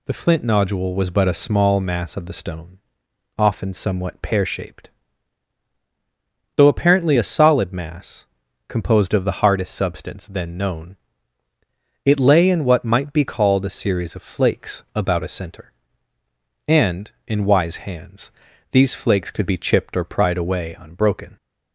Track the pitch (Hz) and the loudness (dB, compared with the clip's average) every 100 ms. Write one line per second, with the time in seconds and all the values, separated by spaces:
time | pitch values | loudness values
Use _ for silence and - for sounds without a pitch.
0 | - - - 165 120 104 95 98 92 92 | -8 -2 0 0 2 2 2 -2 -2 0
1 | 90 90 92 87 - 101 101 101 92 87 | 0 2 0 0 -2 2 2 2 0 -4
2 | 87 - 87 - - 80 85 92 _ _ | -4 -8 -10 -10 -8 -10 -12 -20 _ _
3 | _ _ _ - 107 - 98 92 101 92 | _ _ _ 0 2 2 -8 -4 -4 -4
4 | 90 - - 107 95 - - - - _ | -6 -8 -2 -2 -2 -6 -12 -18 -20 _
5 | _ _ _ _ _ _ _ _ _ _ | _ _ _ _ _ _ _ _ _ _
6 | _ _ _ _ _ - 143 139 170 185 | _ _ _ _ _ 4 4 6 2 2
7 | 165 139 104 - 156 143 92 92 80 82 | 2 0 0 4 4 4 -2 -6 -10 -12
8 | - - _ _ _ _ _ 117 - 110 | -18 -20 _ _ _ _ _ -6 2 2
9 | 98 101 92 - 101 95 92 - 95 - | 4 0 0 0 0 2 -4 -4 -4 -4
10 | - 90 - 95 85 87 98 82 82 95 | -14 -14 -10 -8 -6 -4 -4 -4 -12 -20
11 | _ _ _ _ _ _ _ _ _ _ | _ _ _ _ _ _ _ _ _ _
12 | 135 143 127 156 185 175 131 123 117 120 | 0 4 6 4 4 2 2 2 2 0
13 | 147 151 139 - 104 98 95 - 104 90 | 0 -2 -2 0 2 2 -2 -4 -2 -2
14 | 87 92 - - 127 - - - _ 107 | -4 -10 -16 0 0 0 -12 -16 _ -4
15 | 95 87 82 - 87 - - _ _ _ | 0 -2 -2 -8 -10 -12 -20 _ _ _
16 | _ _ _ _ _ _ - 160 104 87 | _ _ _ _ _ _ 0 2 2 -2
17 | 107 _ - 110 101 98 85 - - 82 | -10 _ -6 -2 2 2 2 -6 -10 -12
18 | 82 95 - _ _ _ _ 131 135 - | -14 -18 -20 _ _ _ _ 2 2 0
19 | - 101 - - 95 92 - 98 - 92 | 0 0 0 -4 -2 -2 0 0 0 -6
20 | 85 - 92 90 87 92 82 - 80 85 | -4 -2 0 0 -2 -4 -6 -12 -18 -2
21 | 107 95 - - _ _ _ | -2 -2 -10 -20 _ _ _